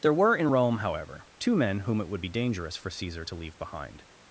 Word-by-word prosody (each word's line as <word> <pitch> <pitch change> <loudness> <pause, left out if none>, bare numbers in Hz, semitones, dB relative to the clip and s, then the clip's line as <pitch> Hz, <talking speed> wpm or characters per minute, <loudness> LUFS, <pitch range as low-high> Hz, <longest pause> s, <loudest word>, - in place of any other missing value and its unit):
There 150 - +6
were 205 +8 +7
in 160 - +2
Rome, 125 -4 +4
however, 105 -1 -5
two - - +3
men 100 +1 +2
whom 110 +2 0
it 105 - -5
would 100 -1 -5
be 95 - -4
dangerous 110 -6 -2
for - - -8
Caesar 85 -3 -7
to 85 - -7
leave 80 -2 -11
behind. - - -11
105 Hz, 235 wpm, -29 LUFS, 90-125 Hz, -, were